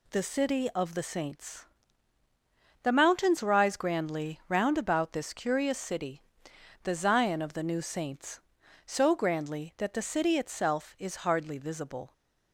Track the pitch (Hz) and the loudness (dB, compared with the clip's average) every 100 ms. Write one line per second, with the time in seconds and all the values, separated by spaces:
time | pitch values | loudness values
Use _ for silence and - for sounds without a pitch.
0 | _ 196 180 - 269 269 254 185 175 170 | _ -4 -2 0 0 0 0 -2 -2 -2
1 | 165 180 147 - - - - _ _ _ | -4 -4 -6 -8 -16 -18 -20 _ _ _
2 | _ _ _ _ _ _ _ _ 247 254 | _ _ _ _ _ _ _ _ 2 6
3 | 320 359 381 330 208 202 202 196 180 165 | 6 6 4 2 4 4 4 2 -2 -2
4 | 160 156 156 156 _ 185 247 302 208 160 | -2 -4 -6 -8 _ 2 2 0 2 0
5 | 160 156 151 - 240 262 277 262 - 170 | 0 -4 -6 -8 -2 0 0 -2 -4 -6
6 | 143 139 _ _ - - - - - 170 | -6 -10 _ _ -20 -20 -20 -8 -4 0
7 | 196 233 233 160 156 160 160 170 160 185 | 4 4 2 0 -4 -4 -2 -2 -4 -6
8 | 151 139 - - _ _ _ - - - | -6 -8 -14 -18 _ _ _ -20 -10 2
9 | 277 339 196 160 147 151 156 - 202 226 | 4 4 2 0 -2 -8 -8 -6 -4 -4
10 | - 311 330 320 240 - 170 151 - - | -4 0 2 0 -2 0 0 0 -4 -10
11 | 190 - 185 165 156 143 143 160 139 127 | -10 -4 0 0 0 -8 -8 -8 -8 -8
12 | 127 _ _ _ _ | -12 _ _ _ _